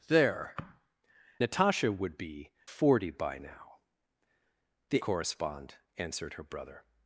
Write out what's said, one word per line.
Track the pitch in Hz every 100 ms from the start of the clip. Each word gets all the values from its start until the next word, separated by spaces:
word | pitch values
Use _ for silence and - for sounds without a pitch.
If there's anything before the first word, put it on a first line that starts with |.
| -
There! | 160 127 87 - - - - _ _ _ _ _ _
Natasha | 120 - 196 190 117
would | 95 92 80
be | 85 73 71 _
forty | - - 147 123 85
by | - 76 69
now!"" | 69 - - - _ _ _ _ _ _ _ _ _ _ _
The | 131
correspond," | - 90 80 - 80 73 67 - _ -
answered | 85 - 78 -
her |
brother. | 76 76 67 69 _ _